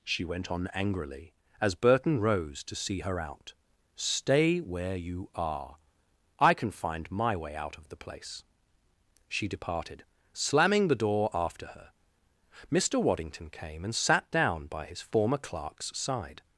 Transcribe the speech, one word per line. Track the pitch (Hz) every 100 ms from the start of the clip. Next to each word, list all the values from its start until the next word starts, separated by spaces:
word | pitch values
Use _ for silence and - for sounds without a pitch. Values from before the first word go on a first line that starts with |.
she | - -
went | 85 87 92
on | 87 92
angrily, | 92 101 92 71 67 80 _ _ _
as | 107
Burton | 85 120 131 165 143
rose | 107 101 78 71
to | -
see | - - 95
her | 98 90
out. | 78 71 - - _ _ _
"Stay | - - - - 139 160 175
where | 101 87 92
you | 92 85 90 -
are. | - 82 73 65 - _ _ _ _ _ _
I | 151
can | 175 113
find | - 87 80 78
my | 92 117
way | 95 78
out | 76 73 -
of | 76
the | 85
place." | - - - - _ _ _ _ _ _ _ _ _
She | - 101
departed, | 90 - 85 - 71 - _ _
slamming | - - 143 180 208 190
the |
door | 120 107 104 104
after | 87 85 - -
her. | - - _ _ _ _ _ _ - -
Mister | 165 - 269
Waddington | 151 90 80 - 78
came | - 80 78
and | 98
sat | 117 - 170 _
down | 165 139 82 73
by | 78
his | 73 87
former | - 113 107 139
clerk's | - 82 76 - - -
side. | - 127 76 67 _